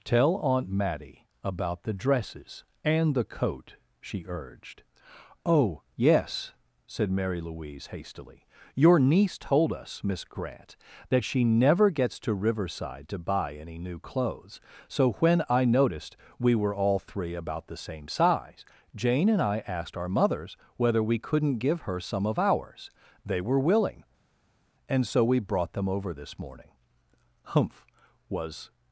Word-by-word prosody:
"Tell 140 +10 +4
Aunt 130 - +1
Mattie 90 -7 -4 0.2
about 90 -2 -4
the 110 - -3
dresses 125 +3 -2 0.2
and 160 0 +3
the 125 -3 +1
coat," - - -5 0.3
she 95 -4 -8
urged. 75 -9 -11 0.6
"Oh, 135 - +3
yes," - - +2 0.3
said 105 -3 -2
Mary 95 -2 -1
Louise 80 -4 -10
hastily. - - -14 0.3
"Your 165 +6 +8
niece 170 +8 +4
told 155 +4 +2
us, - - -9
Miss 100 -4 -2
Grant, - - -11 0.3
that 130 -1 +3
she 130 - +1
never 140 - +6
gets 130 -7 -1
to 110 - -1
Riverside 100 -9 -3
to 100 - -6
buy 85 -4 -2
any 80 +2 -13
new 85 0 -8
clothes, 125 +3 -5 0.3
so 130 -2 +2
when 165 0 +4
I 125 +1 +3
noticed 125 - +2 0.2
we 120 -1 +4
were 105 -2 0
all 100 0 +2
three 90 -3 -7
about 85 -1 -7
the - - -11
same 75 -2 -10
size, - - +1 0.3
Jane 125 - +3
and 215 -5 +3
I 105 -2 +1
asked 85 -3 -6
our 90 -1 -5
mothers 95 - 0 0.2
whether 120 -2 +3
we 115 +1 +1
couldn't 150 -1 0
give 150 +8 0
her 90 -6 -4
some 95 +2 -3
of 110 +1 -1
ours. - - 0 0.3
They 90 - -2
were 130 +8 +1
willing, 195 +9 +2 0.9
and 130 -2 +2
so 120 -1 +3
we 125 +1 +3
brought 95 -4 -2
them 95 -1 -2
over 95 -2 -3
this 75 -2 -13
morning." - - -13 0.8
"Humph!" - - 0 0.4
was 80 -1 -7
105 Hz, 150 wpm, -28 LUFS, 90-130 Hz, 0.9 s, Your